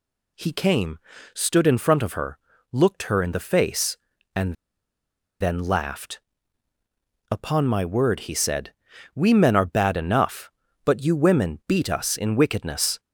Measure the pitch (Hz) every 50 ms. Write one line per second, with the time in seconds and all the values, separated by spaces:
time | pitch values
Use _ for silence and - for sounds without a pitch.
0 | _ _ _ _ _ _ _ - - 170 147 - - 190 185 127 90 80 78 -
1 | _ - - - - - _ - - - - 170 160 160 131 117 - - 156 147
2 | 120 90 - - 71 69 - _ _ _ _ _ _ _ - 123 165 196 _ _
3 | - - 107 98 90 87 87 92 - - - 180 98 - - - - - - _
4 | _ _ _ _ _ _ _ 98 95 90 82 _ _ _ _ _ _ _ _ _
5 | _ _ _ _ _ _ _ _ 95 87 85 85 87 87 95 85 73 71 69 -
6 | - _ - - _ _ _ _ _ _ _ _ _ _ _ _ _ _ _ _
7 | _ _ _ _ _ _ 110 - - - 151 156 143 131 110 101 92 85 92 117
8 | 135 127 95 - - - 82 - - - 73 69 69 - _ _ _ _ - -
9 | - - _ 131 165 220 233 214 180 127 107 101 95 90 - 107 98 98 87 85
10 | 80 85 104 135 101 - - - - - _ _ _ _ _ _ _ - 139 -
11 | 135 160 170 147 143 180 190 143 98 82 76 - _ - 190 190 - - 80 -
12 | - - - - 104 110 110 117 156 - - 107 - 82 71 - - - - -
13 | _ _